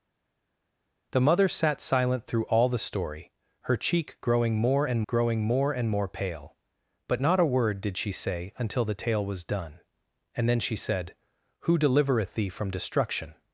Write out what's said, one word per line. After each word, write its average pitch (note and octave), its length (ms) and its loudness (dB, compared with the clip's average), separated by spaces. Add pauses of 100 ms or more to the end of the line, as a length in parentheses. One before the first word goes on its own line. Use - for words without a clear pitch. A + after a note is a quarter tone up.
(1120)
The B2+ 100 4
mother E3+ 260 4
sat D3+ 340 0
silent B2+ 460 0
through A2+ 180 0
all A#2 240 4
the B2 80 0
story, D#2 540 -6 (300)
her B2+ 140 2
cheek - 460 -2
growing A#2 360 2
more C3 280 2
and A#2+ 240 0
growing A#2 360 0
more C3 280 0
and A#2 180 -2
more G2+ 200 0
pale, D#2+ 480 -6 (500)
but - 140 0
not E3 180 2
a F3+ 60 4
word A#2 360 0
did G2+ 160 -2
she - 140 -2
say F2+ 460 -4
until A2 260 -2
the G#2 120 0
tale G#2+ 300 -2
was G2 200 -4
done, E2 340 -6 (560)
and A#2 140 0
then A#2+ 100 2
she A2+ 160 -2
said, F#2 400 -4 (460)
"'Who E3+ 180 2
delivereth C3+ 560 2
thee G2+ 140 0
from G2 220 -4
destruction.'" F#2 640 -4 (180)